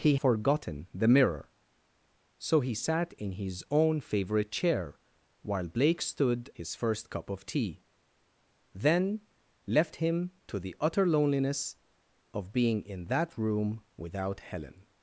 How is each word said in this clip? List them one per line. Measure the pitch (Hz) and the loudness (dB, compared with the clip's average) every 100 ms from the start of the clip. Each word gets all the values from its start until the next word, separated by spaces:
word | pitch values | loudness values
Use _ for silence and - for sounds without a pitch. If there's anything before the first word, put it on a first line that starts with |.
He | 156 | 4
forgotten | 139 131 110 110 147 - 76 87 | 4 2 2 2 0 -4 -10 -10
the | 92 113 | 0 6
mirror. | 135 110 76 - _ _ _ _ _ _ _ _ _ | 6 6 0 -10 _ _ _ _ _ _ _ _ _
So | - 156 | 0 2
he | 127 | 2
sat | 107 - 160 170 - | -4 -2 -2 -2 -4
in | 104 | -6
his | 92 95 92 - | -4 -4 -6 0
own | 147 160 156 | 2 4 2
favourite | - 104 95 107 104 | 0 -2 2 0 0
chair, | - 175 123 78 - _ _ _ _ | -2 0 0 -4 -12 _ _ _ _
while | 104 101 87 | -4 -4 -2
Blake | 113 147 170 | 2 2 2
stood | - - 131 120 120 - | -4 0 0 0 -4 -12
his | 107 | -12
first | - 117 107 - | -2 -2 -2 -4
cup | - - | -8 -6
of | 98 | -10
tea, | - 151 104 78 _ _ _ _ _ _ _ _ _ | -4 -4 -4 -6 _ _ _ _ _ _ _ _ _
then | 95 131 175 190 214 _ _ _ _ - | -2 2 2 0 -4 _ _ _ _ 0
left | 123 170 - | 2 2 -2
him | 165 170 180 _ - | 0 0 -4 _ -8
to | 101 | -6
the | 92 - | -6 -2
utter | 160 196 185 | -2 2 2
loneliness | 156 147 139 135 143 - - _ _ _ _ _ 107 | 2 2 2 0 -2 -8 -12 _ _ _ _ _ -8
of | 92 | -2
being | 123 120 110 | 0 2 2
in | 95 95 87 | -4 -10 -2
that | 135 165 - | -2 -2 -2
room | 110 107 107 113 _ - | 0 2 0 -4 _ -12
without | 85 95 95 98 | -8 -4 -4 -4
Helen. | - 87 71 - _ _ | -8 -8 -8 -14 _ _